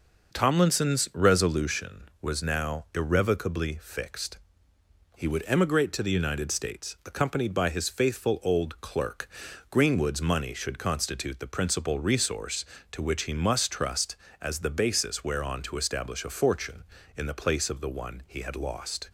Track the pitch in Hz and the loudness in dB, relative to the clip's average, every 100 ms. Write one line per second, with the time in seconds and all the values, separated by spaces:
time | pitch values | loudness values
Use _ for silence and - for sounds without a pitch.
0 | _ _ _ - 123 160 175 - 151 139 | _ _ _ 2 4 6 6 6 2 2
1 | - 85 98 92 92 78 76 - 50 50 | 0 6 8 8 6 2 0 -2 -6 -16
2 | - _ 78 73 82 78 76 76 - 85 | -20 _ -4 -2 -2 -2 -2 -4 -4 -2
3 | 80 87 101 98 - 82 80 78 - - | 4 4 4 2 0 -2 -2 -4 -8 -10
4 | 60 - - - _ _ _ _ _ _ | -8 -8 -10 -10 _ _ _ _ _ _
5 | _ _ 78 80 - 151 175 156 143 - | _ _ -2 -2 2 4 4 4 2 0
6 | 101 95 78 73 73 - 58 - - - | 0 2 2 -2 -2 -4 -4 -8 -12 -12
7 | - - 139 139 117 98 85 80 - - | -14 -2 0 0 0 2 0 0 -4 0
8 | 131 123 117 101 - 87 80 - - - | 0 2 -2 0 2 2 2 -8 -4 -2
9 | 64 - - - - - - 120 151 113 | -2 -6 -12 -12 -16 -16 0 4 4 4
10 | 73 71 80 85 65 60 - - 92 80 | 2 2 2 2 0 -6 -8 -2 -2 0
11 | - 69 69 67 71 - 90 - 78 71 | -2 -4 -6 -8 -6 -2 0 0 0 0
12 | 85 123 - 52 53 - - - - - | 2 2 0 -2 -6 -8 -8 -18 -12 -4
13 | 78 78 - 78 92 127 - - 67 64 | -2 -2 -2 0 2 2 0 -2 -2 -2
14 | - - - - 76 76 73 76 113 110 | -6 -8 -18 -8 -6 -2 -2 0 0 0
15 | - - 73 71 69 65 65 71 - 67 | -2 -6 -4 -2 -2 -6 -6 -4 -2 -2
16 | 62 60 - - 139 - - - - - | -4 -6 -8 2 4 4 -4 -12 -20 -20
17 | - - 73 73 - 78 - 69 73 64 | -14 -6 -6 -2 0 0 0 -4 -6 -6
18 | 62 60 - 67 64 69 69 57 - - | -8 -12 -12 -10 -8 -6 -6 -6 -8 -8
19 | - | -8